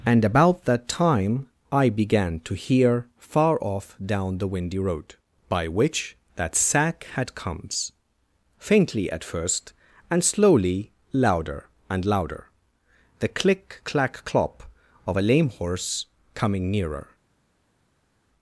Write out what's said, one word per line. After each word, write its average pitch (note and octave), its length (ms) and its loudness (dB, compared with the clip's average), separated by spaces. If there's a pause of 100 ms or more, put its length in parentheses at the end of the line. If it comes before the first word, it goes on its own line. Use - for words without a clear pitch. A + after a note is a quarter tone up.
And A#2+ 200 6
about D#3 400 4
that A#2+ 220 0
time C3 600 0 (240)
I C3+ 180 4
began G#2 520 0
to - 120 -8
hear A#2+ 540 2 (100)
far D#3 460 0
off G2+ 400 -6
down F#2+ 360 -2
the G2 80 -2
windy F2+ 320 -4
road, F#2 360 -4 (320)
by F2 200 -2
which G#2 500 -2 (180)
that E2+ 200 -4
sack - 580 0
had - 220 -4
comes, - 560 -8 (680)
faintly D3 540 2
at D#2+ 120 -8
first - 500 -6 (360)
and E3+ 140 2
slowly G#2+ 680 2 (220)
louder F2 560 0 (200)
and F#2 160 -2
louder, G2 420 -2 (720)
the A3 80 -2
click - 560 -4
clack - 420 -4
clop - 380 -4 (420)
of F#2+ 120 -2
a G2 60 0
lame C3 280 2
horse - 560 -6 (280)
coming F#2+ 360 -2
nearer. E2 400 -4 (1300)